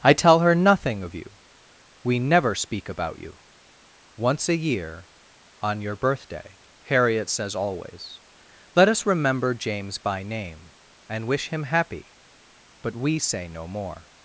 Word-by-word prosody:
"I 140 +3 +9
tell 165 -1 +8
her 170 0 +6
nothing 170 - +3
of 85 - -11
you. - - -13 0.7
We 125 0 +1
never 160 +8 +3
speak 105 -4 -4
about - - -6
you. - - -15 0.8
Once 125 +9 0
a 170 - +3
year, 95 - -5 0.5
on 105 0 -2
your 105 0 -6
birthday, 130 +5 -4 0.2
Harriet 120 -5 +2
says 100 -4 -2
always, 95 -3 -7 0.5
'Let 180 +2 +8
us 220 +1 +2
remember 130 -9 +1
James 100 -4 -5
by 95 -2 -4
name, 90 -7 -10 0.4
and 110 +1 -6
wish 140 +2 -1
him 155 -2 -5
happy,' 165 +3 -2 0.7
but - - -6
we 145 +6 -1
say 90 - -2
no 80 0 -12
more." 95 -1 -10
120 Hz, 145 wpm, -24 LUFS, 100-155 Hz, 0.8 s, I